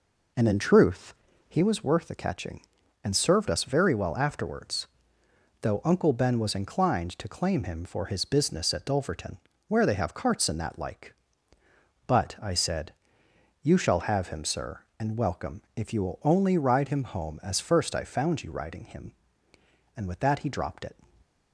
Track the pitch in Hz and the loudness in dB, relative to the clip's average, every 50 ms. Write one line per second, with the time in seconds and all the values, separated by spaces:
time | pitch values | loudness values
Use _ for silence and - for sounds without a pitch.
0 | _ _ _ _ _ _ _ - 113 107 95 101 - - 202 220 156 - 90 - | _ _ _ _ _ _ _ 2 2 4 2 2 4 6 8 8 8 6 2 -4
1 | - - - _ _ _ _ _ _ _ - 151 175 220 214 - - 127 156 165 | -14 -20 -20 _ _ _ _ _ _ _ 0 0 2 2 0 -2 0 0 0 0
2 | - - - - - - - - - - - - - _ _ _ _ _ _ _ | 0 -6 -14 -6 -6 -6 -6 -4 -8 -10 -12 -12 -18 _ _ _ _ _ _ _
3 | - 107 95 - - - 180 214 208 - 120 - - - 131 151 190 196 131 104 | -4 -2 -2 2 4 6 4 4 4 2 0 0 0 0 2 2 4 4 2 2
4 | 95 85 - 117 139 147 - - 104 - 73 67 - - - - - _ _ _ | 0 -2 0 0 -2 -2 -2 -4 -8 -6 -8 -12 -10 -8 -8 -8 -8 _ _ _
5 | _ _ _ _ _ _ _ _ _ _ _ _ - 117 104 - - 156 180 180 | _ _ _ _ _ _ _ _ _ _ _ _ -2 -2 -2 0 2 0 2 4
6 | - 160 123 120 131 123 123 117 110 101 - 98 98 - - - 185 180 131 87 | 4 2 2 4 2 2 2 0 0 -2 -2 -4 -6 -4 0 0 2 2 2 0
7 | 85 90 - - - - - - 180 190 196 139 90 92 85 80 87 - - 98 | -2 -6 -8 -10 -12 -14 -6 -4 -2 0 0 0 -2 -4 -6 -8 -8 -6 -6 -6
8 | 90 - 101 90 - _ - 147 139 - - 80 - - - - - - 135 143 | -4 -4 -4 -4 -2 _ 2 0 0 0 -4 -4 -4 -4 -4 -4 -4 -2 -2 -2
9 | - - 85 - - - 95 - _ _ _ _ _ _ 208 233 220 151 104 87 | -2 -4 -8 -8 -10 -12 -14 -14 _ _ _ _ _ _ 2 2 4 2 2 0
10 | 82 - - - - 254 220 - - - - 82 82 - - - - 65 - _ | -2 -4 -4 -2 0 0 2 2 0 -2 -2 -2 -4 -6 -6 -8 -8 -10 -10 _
11 | - - _ _ _ _ _ _ _ _ _ _ _ _ _ _ _ _ _ _ | -20 -20 _ _ _ _ _ _ _ _ _ _ _ _ _ _ _ _ _ _
12 | _ - 127 110 - - - - - 104 90 - - - 85 78 76 - _ _ | _ 4 4 4 4 2 -8 -10 -6 -4 -2 0 0 0 -2 -4 -6 -8 _ _
13 | _ _ _ _ _ _ _ _ _ _ _ _ _ 139 180 180 - - 95 85 | _ _ _ _ _ _ _ _ _ _ _ _ _ 4 4 4 6 4 2 2
14 | - - 107 98 92 - - 78 78 - - - 62 62 - - _ _ _ _ | 2 2 0 0 0 -2 -6 -6 -6 -6 -6 -4 -6 -8 -10 -14 _ _ _ _
15 | 110 110 110 113 117 92 85 - - - 69 104 _ _ _ - 107 - - 107 | -4 -4 -2 0 0 0 -2 -2 -8 -10 -10 -10 _ _ _ -8 -6 -4 -2 -2
16 | 95 92 - _ - 147 170 190 196 185 185 170 139 127 123 135 143 - 151 143 | -2 -2 -6 _ 2 4 4 4 4 4 2 2 4 4 2 2 2 0 -2 -2
17 | 127 - - 95 80 80 76 78 - 98 101 - - - 170 165 - - - - | -2 -4 -6 -6 -6 -6 -8 -8 -8 -4 -4 -4 0 4 4 4 4 2 -4 -6
18 | - - - 123 135 170 170 - - 82 - 65 71 80 85 98 107 - - - | -6 -4 -2 -2 0 0 0 -2 -4 -8 -8 -8 -8 -8 -10 -12 -14 -14 -16 -14
19 | - - _ _ _ _ _ _ _ _ - _ _ _ _ _ _ _ _ - | -14 -16 _ _ _ _ _ _ _ _ -20 _ _ _ _ _ _ _ _ -8
20 | 101 90 87 _ - 139 143 - - 143 127 - 71 76 - - - - - _ | -6 -6 -4 _ 2 2 2 2 -2 -6 -4 -4 -6 -6 -6 -8 -12 -12 -12 _
21 | - _ _ _ _ _ _ _ _ _ | -20 _ _ _ _ _ _ _ _ _